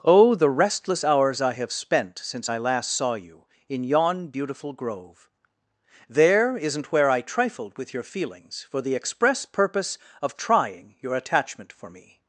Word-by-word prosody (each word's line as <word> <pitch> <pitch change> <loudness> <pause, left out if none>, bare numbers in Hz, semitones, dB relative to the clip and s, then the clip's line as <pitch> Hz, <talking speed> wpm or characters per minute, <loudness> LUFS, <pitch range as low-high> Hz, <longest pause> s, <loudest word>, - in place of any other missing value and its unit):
Oh, 210 +8 +9
the 155 -9 +4
restless 185 +4 +1
hours 135 -3 +3
I 130 -1 +1
have 120 -1 -6
spent 90 -1 -1
since 120 -2 -6
I 115 - -2
last 125 +1 -1
saw 125 -3 0
you, 85 -7 -13 0.3
in 130 -2 -5
yon 165 +6 +1
beautiful 140 0 -8
grove. 105 -9 -10 0.8
There 200 - +5
isn't 150 -7 -5
where 145 -3 +4
I 130 -2 +2
trifled 220 - -3
with 130 -1 -10
your 125 -2 -6
feelings - - -9
for 135 - -4
the 135 0 -3
express 245 - +1
purpose 200 -1 -1 0.2
of - - -4
trying 105 +2 0
your 130 -1 -5
attachment 130 - -2
for - - -18
me. - - -24
135 Hz, 165 wpm, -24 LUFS, 125-175 Hz, 0.8 s, Oh